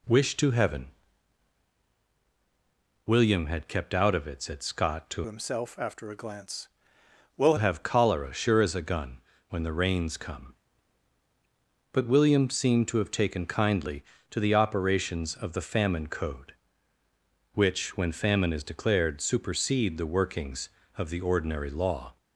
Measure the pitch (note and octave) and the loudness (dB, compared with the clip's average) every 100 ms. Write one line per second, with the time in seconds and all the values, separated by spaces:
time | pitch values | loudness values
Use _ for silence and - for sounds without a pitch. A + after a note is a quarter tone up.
0 | - A#2+ C#3 - D3 A#2+ F#2+ C#2+ B1+ _ | 6 4 4 2 2 4 2 0 -10 _
1 | _ _ _ _ _ _ _ _ _ _ | _ _ _ _ _ _ _ _ _ _
2 | _ _ _ _ _ _ _ _ _ _ | _ _ _ _ _ _ _ _ _ _
3 | - A#2 A2+ F#2+ D2+ D#2+ - F#2 - F#2 | 2 4 6 4 0 -4 -4 -6 -2 2
4 | G#2 F2+ D2 C#2 - D2 - - E2+ D#2+ | 2 2 -4 -10 -10 -8 -10 -2 -2 -2
5 | _ - F2+ A2 - A#2+ A#2+ - A#2 - | _ -8 -8 -8 -6 -6 -6 -8 -8 -8
6 | A2 G#2 A2+ G#2 G2 - - _ _ _ | -14 -12 -12 -12 -12 -14 -14 _ _ _
7 | _ _ _ - C#3+ D3+ G#2+ E2+ - A#2+ | _ _ _ 4 4 6 2 0 0 4
8 | A#2 D#2 C#2 - - A2 G2 F2+ D#2+ E2+ | 4 2 -4 -4 2 4 4 0 -2 -4
9 | C2+ C2 _ _ _ F2 D#2+ D#2+ F#2 F2+ | -4 -14 _ _ _ -4 -2 0 0 0
10 | E2 - - B1+ C2 _ _ _ _ _ | -2 -6 -12 -12 -16 _ _ _ _ _
11 | _ _ _ _ _ _ _ _ _ C3+ | _ _ _ _ _ _ _ _ _ -4
12 | A#2 C#3 D3+ C#3+ C3 - B2+ A#2+ A2+ A2+ | 2 4 6 4 2 0 2 4 2 0
13 | G2 - G2+ F#2+ E2+ - G#2 G2+ D2+ C#2+ | -2 0 -2 -2 -4 0 2 2 -2 -10
14 | - - _ A#2 G#2 G#2+ G#2+ G2+ F#2+ F#2+ | -14 -20 _ -2 2 4 2 0 0 0
15 | - E2+ D#2+ - F#2 F2 - A2+ G2+ E2 | -2 -4 -6 -8 -6 -6 -2 0 0 0
16 | D2+ - D#2+ C2+ - _ _ _ _ _ | -4 -6 -6 -6 -16 _ _ _ _ _
17 | _ _ _ _ _ - F#2+ - - - | _ _ _ _ _ 2 2 2 -6 -2
18 | F2 - G#2 G2+ F2 D#2 - - A2+ G2 | -2 0 0 2 2 -2 -6 -4 0 2
19 | E2 C#2+ - B2 - E2 - C3+ G#2 D#2+ | 2 -2 -4 -4 -2 -6 -2 0 0 -2
20 | D#2+ F2+ F#2 - C#2+ C#2 - _ _ - | -2 0 0 -4 -8 -10 -14 _ _ -8
21 | D#2+ F2 F#2 F2+ D#2+ D2+ C#2+ D2 F#2 D2 | -6 -4 0 0 0 -4 -6 -2 -2 -2
22 | - _ _ | -10 _ _